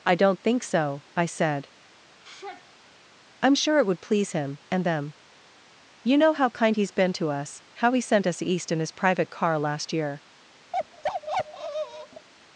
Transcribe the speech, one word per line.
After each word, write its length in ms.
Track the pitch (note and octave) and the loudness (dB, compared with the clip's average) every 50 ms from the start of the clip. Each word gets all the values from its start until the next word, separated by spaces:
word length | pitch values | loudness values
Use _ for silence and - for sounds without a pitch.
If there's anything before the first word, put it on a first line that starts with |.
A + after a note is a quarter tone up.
| _ | _
"I 100 | G3 F3+ | 2 4
don't 280 | E3+ G3 G3 F#3+ - - | 6 4 4 4 2 0
think 200 | A3 A#3+ B3 - | 0 0 0 -2
so," 400 | - - E3+ D3+ C#3+ C#3 C#3+ - - - | 0 0 0 0 0 -4 -8 -12 -6 -2
I 100 | F3+ E3+ | -2 -2
said, 440 | E3 - - F3 D#3 D3 C#3+ C#3 - - - - - - - - - - - - - - - G4 G4 - - - - - - - - - - - - - - - - - - | -2 0 -2 0 0 0 -2 -6 -10 -20 -20 -20 -20 -20 -20 -20 -20 -20 -20 -20 -20 -20 -16 -14 -16 -16 -16 -20 -20 -20 -20 -20 -20 -20 -20 -20 -20 -20 -20 -20 -20 -6 0
"I'm 140 | - C4 C#4+ | 2 2 4
sure 240 | - - D4+ D4+ D4 | 4 2 2 2 2
it 60 | B3 | 2
would 160 | G3 F3+ - | 2 0 -4
please 320 | - - A3 G#3 G3+ - - | -2 0 0 0 0 0 -2
him, 260 | D#3+ C#3+ C#3 C#3 - - - | -4 -4 -4 -8 -10 -8 -4
and 160 | F#3+ F#3 F3 | -4 -2 0
them. 280 | F3 E3 D3+ C#3+ D3 - _ - - - - - - _ - - - - - - _ - _ - | 0 -2 -2 -4 -8 -12 _ -20 -20 -20 -20 -20 -20 _ -20 -20 -20 -20 -20 -20 _ -20 _ 0
You 140 | A#3 C4+ | 2 4
know 160 | D4 D#4 D#4+ D#4 | 6 6 4 4
how 160 | C#4+ C#4 A#3+ | 2 0 0
kind 260 | - - A#3 A3 A3 | 2 2 2 2 4
he's 160 | G#3+ G3+ F3+ | 2 0 0
been 220 | - - F#3+ F3+ F#3 | 2 0 0 2 2
to 160 | - E3+ D3+ | -2 -2 -2
us, 320 | C#3+ C#3+ D3 - - - - - - | -2 -4 -6 -8 -14 -18 -20 -20 -6
how 180 | - A#3 A#3+ | 0 0 2
he 100 | B3+ B3+ | 2 2
sent 240 | A#3 - A#3 G#3 F#3 | 0 2 2 2 2
us 160 | F3+ E3 - | 0 -2 -2
East 300 | E3 E3+ F#3 E3+ - - | -2 -2 -2 -2 -2 -4
in 80 | E3+ D#3+ | -2 -2
his 120 | D#3+ - | -2 -4
private 380 | - - - F#3 F#3 F3+ D#3+ - | -4 0 0 0 2 2 -2 -4
car 300 | - - F#3+ E3 D#3+ D3+ | -2 -2 -2 0 0 0
last 340 | D3 D3 D3 D3+ - - - | -2 -2 -4 -6 -8 -6 -4
year." 300 | D#3+ D3+ C#3+ C#3+ D3 _ - _ _ - - _ - - - - F#5 D5+ - - - - - - D#5 D5+ D5+ G5 F#5+ - D5+ - C#5 D5 D#5+ C#5+ D5+ D5+ A#4+ A#4 - D5+ - - - - _ _ _ - _ - | -4 -4 -4 -6 -10 _ -20 _ _ -20 -20 _ -20 -16 -8 -8 -8 -8 -8 -16 -8 -8 -6 -6 -6 -8 -6 -6 -6 -6 -6 -12 -12 -12 -8 -8 -8 -8 -8 -10 -18 -18 -18 -20 -20 -20 _ _ _ -20 _ -20